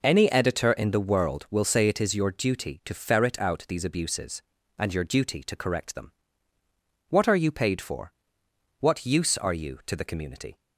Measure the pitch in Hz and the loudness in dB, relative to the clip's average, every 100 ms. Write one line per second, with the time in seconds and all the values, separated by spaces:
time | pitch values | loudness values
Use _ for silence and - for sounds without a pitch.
0 | 131 190 214 131 123 - 117 - 107 104 | 4 6 6 4 2 2 2 2 2 0
1 | 98 98 82 71 - 104 104 117 107 - | 2 2 2 -2 -4 -2 2 4 2 2
2 | 104 101 98 95 131 127 - 71 - - | -2 0 -2 0 -2 -2 -6 -10 -10 -10
3 | - 110 123 - 98 85 - 90 90 87 | 2 4 4 0 -2 -2 -6 -6 -4 -4
4 | 82 - - - _ _ _ - 104 92 | -6 -6 -8 -14 _ _ _ -6 -2 -2
5 | 87 135 131 73 - - 92 85 - - | 0 0 0 -6 -12 -8 -4 -4 -6 -14
6 | - _ _ _ _ _ _ _ _ _ | -14 _ _ _ _ _ _ _ _ _
7 | _ 175 214 196 160 - 110 92 - 67 | _ 2 4 4 2 2 0 0 -6 -10
8 | - _ _ _ _ _ _ _ 147 156 | -10 _ _ _ _ _ _ _ 0 0
9 | 123 151 170 - 95 85 76 65 - 90 | 0 0 2 -2 -2 -2 -6 -10 -8 -8
10 | - 80 73 62 57 - _ | -6 -6 -8 -12 -16 -16 _